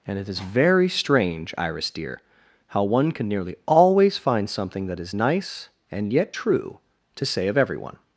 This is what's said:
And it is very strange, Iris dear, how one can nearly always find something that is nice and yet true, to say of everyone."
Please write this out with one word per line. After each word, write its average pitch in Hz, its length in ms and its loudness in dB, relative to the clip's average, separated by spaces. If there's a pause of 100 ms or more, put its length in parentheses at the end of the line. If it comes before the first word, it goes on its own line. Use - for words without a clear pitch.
And 101 120 -4
it 98 100 -6
is 95 120 -6
very 156 500 2
strange, 90 680 0
Iris 80 340 -4
dear, 69 300 -8 (460)
how 101 160 0
one 127 280 2
can 127 160 -6
nearly 95 280 -4 (120)
always 190 520 6
find 110 300 0
something 95 380 -6
that 90 140 -6
is 90 160 -8
nice 135 560 -2 (200)
and 104 220 -4
yet 151 240 0
true, - 460 -2 (360)
to 139 100 -6
say 92 220 -2
of 104 100 0
everyone." 76 400 -2 (200)